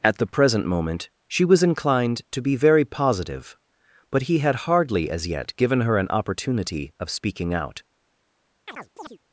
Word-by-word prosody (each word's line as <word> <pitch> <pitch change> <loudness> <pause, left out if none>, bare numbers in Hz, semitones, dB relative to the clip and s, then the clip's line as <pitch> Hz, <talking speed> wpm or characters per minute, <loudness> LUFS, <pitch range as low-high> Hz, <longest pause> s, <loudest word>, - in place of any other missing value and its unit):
At 110 -2 +4
the - - -1
present 135 -8 +3
moment 85 -1 -3 0.2
she 180 - +1
was 180 0 +6
inclined 130 -8 +1
to 135 - -5
be 140 +2 0
very 155 +3 +6
positive, 95 - -3 0.6
but 135 - +1
he 165 +5 +1
had 140 -5 -1
hardly 170 - +1
as 80 +1 -5
yet 85 - -6
given 125 +1 +2
her 115 -3 +2
an 95 -1 -1
opportunity 95 - -3
of - - -7
speaking 85 0 -4
out. 85 -6 -5
120 Hz, 155 wpm, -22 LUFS, 90-140 Hz, 0.6 s, was